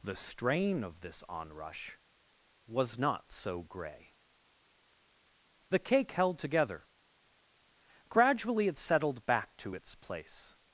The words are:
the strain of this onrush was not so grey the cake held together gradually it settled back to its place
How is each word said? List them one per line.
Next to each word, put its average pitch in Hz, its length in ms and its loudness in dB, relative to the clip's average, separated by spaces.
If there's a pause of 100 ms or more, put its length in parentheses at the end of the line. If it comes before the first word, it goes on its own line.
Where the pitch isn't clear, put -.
the 98 120 -6
strain 160 680 0
of 87 180 -8
this - 280 -12
onrush 80 680 -10 (640)
was 117 320 0
not 127 340 -2
so 90 300 -4
grey 82 520 -10 (1600)
the 185 80 2
cake 254 360 2
held 185 260 2
together 135 460 0 (1200)
gradually 226 580 4
it 160 120 -2
settled 147 460 2
back 117 320 2
to 95 180 -6
its - 220 -10
place - 600 -10 (180)